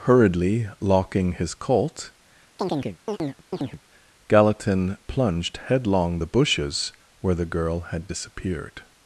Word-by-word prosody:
Hurriedly 105 -2 +5
locking 95 -2 +2
his 90 -3 -4
Colt, - - -1 2.2
Gallatin 105 -3 +4
plunged 90 -9 -1
headlong 95 -9 +1
the 85 -1 -3
bushes 95 - +2 0.3
where 95 -2 +1
the 85 +1 -2
girl 85 0 -2
had 85 -1 -8
disappeared. - - -7
95 Hz, 95 wpm, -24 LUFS, 85-105 Hz, 2.2 s, Hurriedly